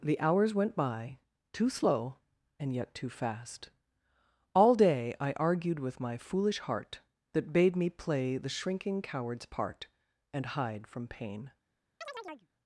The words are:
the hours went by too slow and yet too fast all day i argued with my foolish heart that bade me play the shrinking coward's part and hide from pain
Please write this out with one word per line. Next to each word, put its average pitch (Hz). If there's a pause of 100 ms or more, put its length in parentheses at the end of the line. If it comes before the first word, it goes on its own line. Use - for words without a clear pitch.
the 151
hours 196
went 202
by 123 (340)
too 240
slow 131 (440)
and 139
yet 123
too 127
fast 117 (840)
all 220
day 151
i 139
argued 170
with 131
my 120
foolish 196
heart - (320)
that 151
bade 180
me 175
play 131
the 135
shrinking 196
coward's 120
part - (480)
and 131
hide 113
from 120
pain 113 (1160)